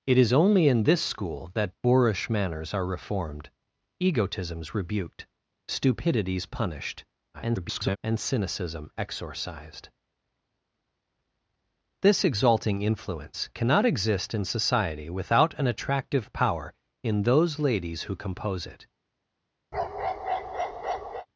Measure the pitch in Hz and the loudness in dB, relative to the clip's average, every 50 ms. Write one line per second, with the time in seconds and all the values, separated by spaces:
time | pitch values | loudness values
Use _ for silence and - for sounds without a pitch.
0 | _ - 127 123 123 104 123 143 175 208 208 190 165 143 127 117 104 127 175 - | _ 6 6 6 6 6 6 6 6 6 6 6 6 6 6 6 6 4 4 4
1 | - - - - 104 85 78 69 - 90 - 110 104 92 _ _ - 123 123 131 | 0 -6 -4 -4 -4 -4 -4 -6 -8 -4 -2 -2 -2 -2 _ _ 4 6 6 6
2 | 123 113 98 - - - 113 104 98 90 82 78 80 - - 98 90 90 92 85 | 6 4 2 0 -2 0 0 2 2 0 -2 -4 -6 -4 -2 -2 -2 -2 -4 -6
3 | - - 107 98 87 78 76 76 - - _ _ _ _ _ _ _ _ _ _ | -4 -4 -2 -2 -2 -4 -6 -10 -12 -14 _ _ _ _ _ _ _ _ _ _
4 | 180 185 160 123 101 - - - 90 82 82 82 82 - - 107 90 87 107 101 | 0 2 2 2 0 0 -2 -4 -4 -4 -6 -6 -8 -4 -4 -4 -2 0 -2 -2
5 | 90 - _ - - _ _ _ _ _ _ _ _ - - - - 131 123 - | -2 -4 _ -16 -20 _ _ _ _ _ _ _ _ -10 -6 0 2 2 2 2
6 | - 170 147 117 92 92 92 90 - _ - - 113 92 78 71 - - - - | 0 0 2 2 0 0 -2 -2 -4 _ -4 -4 -2 -2 -4 -6 -8 -10 -10 -12
7 | - _ _ _ _ _ _ - - 117 120 98 85 - - - - 101 98 _ | -18 _ _ _ _ _ _ -6 -2 -2 -2 -2 -2 -6 -8 -4 -2 -4 -4 _
8 | - 113 113 107 - - 139 117 98 90 - - 92 82 80 78 76 - _ - | -2 -2 -2 -2 -2 -2 0 0 0 -2 -2 -4 -4 -4 -4 -8 -10 -10 _ -8
9 | 101 - - - 87 78 76 - - 90 80 78 78 80 - - - - _ _ | -6 -6 -6 -8 -8 -8 -8 -8 -8 -8 -10 -12 -14 -14 -16 -18 -20 -20 _ _
10 | _ _ _ _ _ _ _ _ _ _ _ _ _ _ _ _ _ _ _ _ | _ _ _ _ _ _ _ _ _ _ _ _ _ _ _ _ _ _ _ _
11 | _ _ _ _ _ _ _ _ _ _ _ _ _ _ _ _ _ _ _ _ | _ _ _ _ _ _ _ _ _ _ _ _ _ _ _ _ _ _ _ _
12 | - 196 202 - - 165 120 101 131 123 117 110 - 110 101 98 101 107 110 - | 4 4 4 6 2 0 2 4 4 4 4 4 2 0 0 2 2 0 0 0
13 | - - 87 78 76 - - - - - _ - 113 117 143 190 226 247 160 104 | -2 -6 -6 -6 -8 -12 -10 -10 -10 -10 _ -2 2 2 4 4 4 2 0 0
14 | 95 113 104 95 - - - 104 95 - - 113 - - 127 117 101 85 78 76 | 0 0 0 0 -2 -4 -4 -4 -4 -2 -2 -2 0 0 2 0 0 0 -4 -6
15 | 76 80 87 95 92 - 117 120 147 165 - - 139 123 113 - - - 139 139 | -8 -6 -6 -6 0 2 4 4 4 4 2 -2 -2 -2 -2 -2 -4 -2 -2 -2
16 | - _ - 131 110 - - - 127 110 87 80 80 80 _ _ _ _ _ _ | -2 _ -2 -2 -2 -4 -2 0 0 0 0 -2 -6 -10 _ _ _ _ _ _
17 | - 113 104 104 101 120 127 151 170 170 147 151 151 135 120 95 - 85 82 - | -2 0 0 2 2 4 4 4 4 2 -2 -2 0 0 0 0 -2 -4 -6 -6
18 | - - 98 - - 101 90 - - 107 95 90 - - - - - _ _ _ | -6 -6 -6 -4 -4 -6 -6 -4 -4 -4 -4 -4 -6 -10 -14 -16 -20 _ _ _
19 | _ _ _ _ _ _ _ _ _ _ _ _ _ _ - 381 - - 403 403 | _ _ _ _ _ _ _ _ _ _ _ _ _ _ -6 -6 -6 -6 -6 -4
20 | - - - - - - 740 - - 381 381 - 719 - - - 466 - - - | -4 -4 -4 -4 -4 -4 -4 -4 -4 -6 -6 -4 -4 -4 -6 -8 -6 -6 -6 -6
21 | 427 - - - - _ _ | -6 -10 -12 -12 -14 _ _